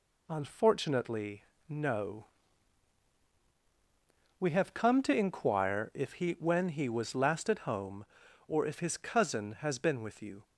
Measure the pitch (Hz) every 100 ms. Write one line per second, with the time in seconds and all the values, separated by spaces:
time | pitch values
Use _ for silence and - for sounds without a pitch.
0 | _ _ - 156 139 - 220 208 - 131
1 | 117 113 104 101 _ _ - 151 147 107
2 | 95 107 - _ _ _ _ _ _ _
3 | _ _ _ _ _ _ _ _ _ _
4 | _ _ _ _ 185 170 185 - 233 262
5 | 269 269 196 - 135 101 95 101 110 -
6 | 135 - 175 - 160 170 185 147 131 113
7 | 110 131 139 165 - 214 - 104 98 98
8 | 110 - - - - 156 151 - 170 -
9 | - 233 214 117 104 104 151 127 160 131
10 | 110 - 104 98 _